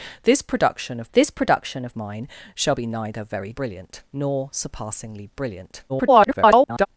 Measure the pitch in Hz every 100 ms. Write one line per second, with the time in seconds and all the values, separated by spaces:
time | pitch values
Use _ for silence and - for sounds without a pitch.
0 | - - - 277 - 254 139 - - 120
1 | 117 233 294 - 240 - - 131 123 113
2 | 104 107 131 - - - - 127 117 113
3 | 110 110 104 104 98 113 131 90 92 -
4 | _ 139 143 139 135 - - - 107 -
5 | 113 104 101 - 131 90 92 - _ 135
6 | - 240 - - 214 226 285 240 196